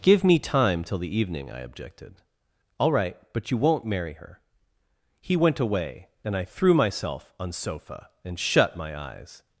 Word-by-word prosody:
'Give 195 Hz, +1 st, +7 dB
me 175 Hz, -3 st, +7 dB
time 115 Hz, -, +1 dB
till 95 Hz, +3 st, -5 dB
the 90 Hz, +3 st, -6 dB
evening,' 85 Hz, -, -3 dB
I 65 Hz, -, -11 dB
objected. 60 Hz, -1 st, -15 dB, 0.6 s
'All -, -, +3 dB
right, -, -, 0 dB, 0.2 s
but -, -, -5 dB
you 125 Hz, -, +1 dB
won't 155 Hz, 0 st, +2 dB
marry 90 Hz, -7 st, -4 dB
her.' -, -, -20 dB, 0.8 s
He 185 Hz, -, -1 dB
went 165 Hz, -2 st, +3 dB
away, 100 Hz, -5 st, -3 dB
and 105 Hz, -2 st, -4 dB
I 95 Hz, -, -2 dB
threw 180 Hz, -, +3 dB
myself 105 Hz, -, -1 dB
on 90 Hz, -1 st, -6 dB
sofa, 85 Hz, -, -9 dB, 0.2 s
and 90 Hz, -2 st, -9 dB
shut -, -, +4 dB
my 75 Hz, -2 st, -9 dB
eyes. 70 Hz, -4 st, -13 dB
95 Hz, 175 wpm, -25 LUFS, -, 0.8 s, Give